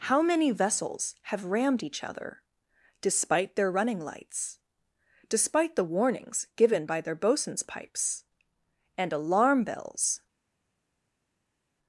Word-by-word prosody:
How 270 +4 +4
many 330 -3 +4
vessels 200 -3 0
have 205 -2 -5
rammed 240 +6 +1
each - - -7
other, - - -10 0.6
despite 195 -1 +2
their 195 -2 +2
running 200 +2 0
lights, 150 - -7 0.7
despite 310 +9 +2
the - - +3
warnings 245 +8 -1
given 225 -9 +4
by 160 0 -2
their 160 0 -5
bosun's 245 - +1
pipes - - -3 0.7
and 185 -3 -2
alarm 200 - +4
bells! - - -1
215 Hz, 110 wpm, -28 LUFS, 185-260 Hz, 0.7 s, How